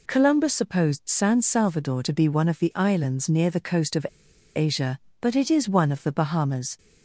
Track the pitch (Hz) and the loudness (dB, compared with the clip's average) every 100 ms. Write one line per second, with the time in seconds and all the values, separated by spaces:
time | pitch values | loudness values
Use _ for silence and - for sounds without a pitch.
0 | - 262 277 294 302 - 208 180 160 143 | -2 2 4 4 0 -2 -2 0 0 -2
1 | - - 202 240 226 233 208 160 139 127 | -4 -2 2 2 2 0 0 0 -4 -4
2 | 127 147 156 151 165 160 170 - 196 190 | -2 0 2 2 0 0 -2 0 0 0
3 | 139 131 147 160 170 170 - 175 151 160 | -2 -2 0 2 2 -2 -2 -2 0 -4
4 | - _ _ _ _ - 156 139 131 131 | -6 _ _ _ _ -2 -2 0 -4 -6
5 | - _ 240 254 269 320 233 190 151 143 | -12 _ -2 0 2 0 2 2 2 0
6 | 151 143 151 165 139 131 127 - _ _ | -4 -2 -2 0 -2 -2 -8 -14 _ _